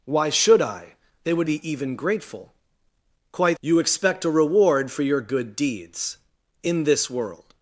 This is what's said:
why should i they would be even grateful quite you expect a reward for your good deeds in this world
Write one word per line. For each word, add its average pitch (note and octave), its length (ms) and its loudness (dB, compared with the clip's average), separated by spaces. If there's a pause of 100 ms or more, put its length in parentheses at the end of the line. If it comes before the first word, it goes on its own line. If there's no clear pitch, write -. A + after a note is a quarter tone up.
why D3+ 240 0
should G#3+ 320 4
i F#2 340 -8 (280)
they E3+ 100 -2
would E3 160 -2
be D#3 200 -4
even C3+ 280 -6
grateful C#3 580 -8 (800)
quite F3 300 0
you E3 200 2
expect - 440 -2
a E3 60 2
reward D#3 640 4
for D3+ 100 -4
your C#3 180 0
good A#2 360 -4
deeds G#2 640 -6 (440)
in E3 220 -2
this C#3+ 260 0
world A2 320 -8 (180)